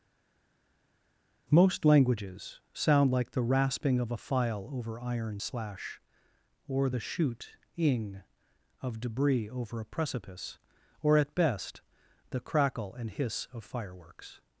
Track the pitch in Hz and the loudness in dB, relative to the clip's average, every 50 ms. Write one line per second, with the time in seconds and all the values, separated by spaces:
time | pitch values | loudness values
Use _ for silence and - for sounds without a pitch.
0 | _ _ _ _ _ _ _ _ _ _ _ _ _ _ _ _ _ _ _ _ | _ _ _ _ _ _ _ _ _ _ _ _ _ _ _ _ _ _ _ _
1 | _ _ _ _ _ _ _ _ _ _ 143 165 185 190 - - - 151 151 147 | _ _ _ _ _ _ _ _ _ _ 6 6 6 6 2 2 4 6 8 8
2 | 131 120 120 104 101 95 92 92 - - - - _ _ _ - - 156 147 143 | 6 4 2 -2 -4 -10 -10 -12 -14 -16 -18 -18 _ _ _ -2 2 4 4 4
3 | 143 135 123 127 123 - - 135 120 117 131 131 135 131 - - - 139 131 123 | 4 4 2 0 -2 -2 -2 -2 0 2 2 2 2 0 -2 -2 0 2 2 2
4 | 123 110 120 - - - 139 127 123 117 110 104 98 120 139 127 113 113 110 117 | 0 -2 -4 -8 -4 -2 0 0 0 0 -2 -4 -6 -6 -6 -6 -6 -6 -8 -6
5 | 123 120 120 117 113 110 104 101 - - - 120 110 107 98 - - - - - | -4 -4 -2 -2 -2 -4 -4 -6 -8 -6 -6 -6 -6 -6 -8 -10 -10 -12 -12 -14
6 | _ _ _ _ _ _ _ _ _ _ _ _ _ - 135 135 139 131 123 120 | _ _ _ _ _ _ _ _ _ _ _ _ _ -4 0 0 2 2 0 -2
7 | - - - - 165 131 117 _ - - - _ _ _ _ - 165 151 127 117 | -4 -4 0 0 0 0 0 _ -12 -20 -20 _ _ _ _ 2 2 2 2 2
8 | 107 101 95 95 - _ _ _ _ _ _ _ _ _ _ _ - 127 113 110 | -2 -6 -8 -10 -14 _ _ _ _ _ _ _ _ _ _ _ -6 -6 -4 -4
9 | 117 120 110 127 143 143 135 123 110 104 123 127 120 - - 113 107 _ - - | -6 -4 -2 0 2 2 2 2 0 -4 -6 -8 -6 -6 -6 -8 -8 _ -4 -4
10 | 160 - - 117 - - 92 92 - - - _ _ _ _ _ _ _ _ _ | -4 -2 -4 -8 -8 -8 -12 -12 -12 -14 -14 _ _ _ _ _ _ _ _ _
11 | - 135 151 151 143 - _ 180 175 143 107 95 - - - - _ _ _ _ | 4 4 6 6 4 2 _ 2 2 2 2 -2 -6 -12 -14 -18 _ _ _ _
12 | _ _ _ _ _ _ - 123 _ - - 156 143 139 - 127 107 95 - 120 | _ _ _ _ _ _ -6 -6 _ 0 0 2 2 2 0 -4 -8 -8 -6 -8
13 | 117 110 95 - 135 113 - - - _ - 117 - - - 123 107 92 92 90 | -8 -6 -4 -4 -4 -4 -4 -8 -10 _ -12 -14 -12 -8 -8 -8 -6 -8 -12 -14
14 | 82 80 - - - - - - _ _ _ _ | -18 -20 -20 -18 -18 -18 -18 -20 _ _ _ _